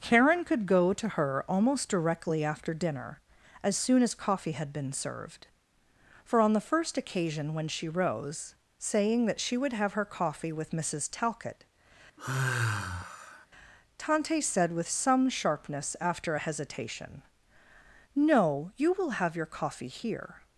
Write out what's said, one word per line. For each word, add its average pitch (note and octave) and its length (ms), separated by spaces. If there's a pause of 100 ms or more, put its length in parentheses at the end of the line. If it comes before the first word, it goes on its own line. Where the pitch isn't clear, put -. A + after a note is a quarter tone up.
Karen D4 420
could B3+ 220
go F3+ 280
to G#3+ 140
her C#3 420
almost A#3 420
directly D#3+ 540
after D3+ 300
dinner, D3+ 460 (420)
as G3 140
soon B3+ 260
as A#3 120
coffee F#3 400
had C#3+ 180
been C3+ 220
served; - 540 (760)
for A#3 160
on G#3+ 140
the G#3+ 80
first D#4+ 340
occasion D#3 580
when D#3 140
she D#3+ 220
rose, D3+ 680 (220)
saying A3+ 480
that F#3+ 160
she - 160
would C4 160
have G#3 200
her G#3 120
coffee E3 480
with D#3 180
Missus D#3+ 380
Talcott, - 560 (2250)
Tante D#4 420
said F3 320
with E3 160
some C4 420
sharpness - 680
after E3+ 360
a D3+ 40
hesitation: - 880 (880)
"No; F#3+ 640
you D#4 240
will E4+ 120
have F3 260
your D#3+ 80
coffee - 420
here. - 540 (160)